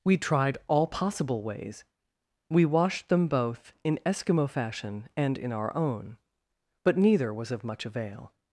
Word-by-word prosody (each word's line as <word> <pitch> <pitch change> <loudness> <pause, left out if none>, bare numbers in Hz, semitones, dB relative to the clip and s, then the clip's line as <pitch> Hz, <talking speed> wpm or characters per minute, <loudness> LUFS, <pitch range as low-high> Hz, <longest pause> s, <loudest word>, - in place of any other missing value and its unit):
We 190 0 +5
tried 140 -4 +1
all 155 +1 +4
possible 165 - -2
ways; 105 -1 -9 0.7
we 170 +1 +6
washed 165 +4 +1
them 175 -1 +4
both 120 -5 -2
in 155 -1 0
Eskimo 170 -5 +1
fashion 110 -3 -6
and 135 -3 +1
in 125 -1 -6
our 110 0 -4
own; 115 -9 -3 0.7
but 180 0 +4
neither 195 - +5
was 115 +3 -8
of 120 -1 -5
much 110 -1 -7
avail. 110 -3 -9
135 Hz, 155 wpm, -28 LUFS, 115-165 Hz, 0.7 s, we